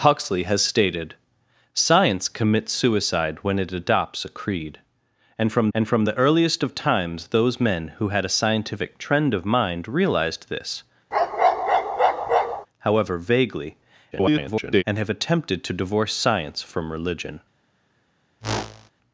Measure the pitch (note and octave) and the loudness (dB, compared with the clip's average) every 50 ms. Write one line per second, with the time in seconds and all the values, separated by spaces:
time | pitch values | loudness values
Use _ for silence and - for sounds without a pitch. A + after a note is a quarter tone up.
0 | - D3 D3 - - - G2+ F2+ F2 F2+ G#2 G2+ - - - A#2 G#2 F#2 E2+ F2 | 6 6 4 4 0 -2 -2 -2 0 0 0 0 0 0 2 2 2 2 0 -4
1 | D#2+ D#2 - _ _ _ _ _ _ _ _ _ _ _ _ - - - E3 F#3 | -8 -8 -12 _ _ _ _ _ _ _ _ _ _ _ _ -4 2 4 6 6
2 | G3 C3 G2 F#2 - - - - A2+ G#2+ G#2+ A2 A2 - - - - B2 A2 G#2 | 6 4 2 0 -4 -8 -4 0 2 4 2 2 0 -2 -4 0 2 2 2 2
3 | - - - E2+ D#2+ D#2 D#2+ - - G2+ G2 G2 F#2+ E2+ F#2 F2+ E2+ - A2+ G2 | 0 0 -2 0 -2 -2 -4 -4 -2 -2 0 0 -2 -2 -4 -6 0 2 2 2
4 | E2+ - - - - - _ - - A2 G2 E2+ D#2 D2+ D2 - _ _ _ _ | 0 -2 -8 -10 -10 -10 _ -8 -4 -4 -4 -4 -4 -8 -12 -16 _ _ _ _
5 | _ _ _ _ _ _ _ - A2 G#2+ - A#2+ A2 G#2+ - A2 A2 - A#2+ A2+ | _ _ _ _ _ _ _ -2 -2 2 2 2 2 4 2 0 0 2 2 2
6 | A2 G#2 G#2 B2 B2+ C#3+ D#3+ E3 E3 E3 E3 - D3 B2 - - - D3+ B2+ G2+ | 2 2 2 2 2 4 4 4 2 2 0 -2 -4 -4 -4 -2 0 2 2 2
7 | F2+ E2+ E2+ E2 - - - A2+ A#2 B2+ A#2 - B2 A2 F#2 E2+ E2 F2 - - | 0 -2 -6 -8 -8 -2 0 2 2 2 2 2 0 0 0 0 -4 -8 -6 -4
8 | A2 G2 G2+ G2+ F#2+ F#2 - - A2+ G#2+ A2 A2 G#2+ - - - F2+ - _ _ | -4 0 0 -2 -2 0 -2 0 0 2 0 0 -2 -4 -6 -6 -6 -8 _ _
9 | - - D3 D3 D3+ C#3+ G#2+ F#2 E2+ G2+ A#2 B2 A2 F2+ E2+ E2+ E2 - A#2 E3+ | -4 0 0 2 2 2 0 0 0 0 0 2 2 0 -2 -6 -6 -6 -2 -2
10 | G3 E3+ G#2 E2 D#2+ E2 E2 - - _ - - - - - - - _ _ _ | 0 2 2 0 0 0 -4 -8 -10 _ -8 -8 -8 -10 -12 -12 -14 _ _ _
11 | _ _ - - - - - - - - - F#4+ F4+ - - - - - - - | _ _ -2 -2 -2 -2 0 2 2 2 2 2 0 0 0 0 0 -2 0 2
12 | - - - - - - - - D4+ - - - - _ _ _ - G#2+ G#2+ A2 | 2 2 2 0 -2 0 2 0 2 0 -6 -10 -12 _ _ _ 0 2 2 2
13 | G#2 F#2 F2+ E2+ E2+ E2+ A#2+ B2+ C3 G#2 - D#2+ C#2+ D#2+ - _ _ _ _ _ | 2 0 -4 -6 0 2 2 2 2 0 -2 -8 -8 -10 -12 _ _ _ _ _
14 | _ _ - - G3 E3+ D3+ D3+ C#3 - G#2+ G#2+ - - A2 G2 F2+ A2 G2+ G#2 | _ _ -2 0 2 2 2 2 0 -2 -4 -4 -2 4 2 4 4 4 0 -2
15 | G#2+ G2+ G#2 - - - E3+ E3+ - - F#2 E2+ - - F#2+ F2 G2 F#2 G#2 G#2+ | -2 -4 -4 -4 0 0 0 0 0 -2 -4 -4 -2 -6 -4 -4 -2 0 0 0
16 | A2 G#2 - - - B2 A2 F#2 D#2 C#2+ - - - - - F2+ E2 D#2+ D#2+ D#2+ | 0 0 -2 0 2 2 2 2 -2 -6 -8 -12 -14 -6 -6 -6 -6 -4 -6 -4
17 | E2+ F2+ E2+ D2+ - D2+ D2+ D2+ _ _ _ _ _ _ _ _ _ _ _ _ | -4 -4 -4 -4 -6 -12 -12 -14 _ _ _ _ _ _ _ _ _ _ _ _
18 | _ _ _ _ _ _ _ _ G#2+ G#2+ A2 A2 G#2+ G#2+ G#2+ G#2+ G#2+ G#2+ _ _ | _ _ _ _ _ _ _ _ -6 -4 -4 -4 -6 -8 -16 -20 -20 _ _ _
19 | _ _ | _ _